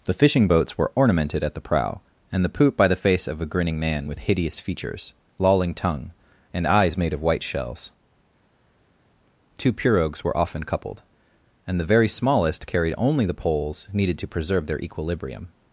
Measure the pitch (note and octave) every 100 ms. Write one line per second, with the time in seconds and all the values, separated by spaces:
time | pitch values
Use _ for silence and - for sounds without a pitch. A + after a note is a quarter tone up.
0 | - - D3 C3+ G2 E2 D2 - D#2+ -
1 | C3 E2+ D2 D#2 D2+ - - D2 G#1 -
2 | _ _ _ F#2 F2+ - C#3+ - G2 F2+
3 | G2+ F2+ - D#2 D#2 F2+ E2+ D#2+ D#2+ D2+
4 | C#2+ D2 - F2+ D#2+ - - E2+ - -
5 | - _ _ - F#2+ F#2+ F2 E2 F#2 D2
6 | E2+ - _ _ _ F#2 D2+ G#2 F#2 E2
7 | E2+ D2 D#2+ E2 - D2 A#1+ - - _
8 | _ _ _ _ _ _ _ _ _ _
9 | _ _ _ _ _ - C3 A2+ B2+ G2+
10 | D#2+ D2 D#2 - E2+ D#2+ D#2 - - -
11 | _ _ _ _ _ _ - F2+ E2 A2+
12 | A2 - B2+ C3+ E2 - - F2+ E2 -
13 | A#2+ D3+ F#2+ E2 F2 D2+ D2 D2+ - G2+
14 | F#2+ D#2+ - F2+ D#2+ F#2+ D2+ D#2 - -
15 | D#2 E2+ C2 G#1+ F2+ _ _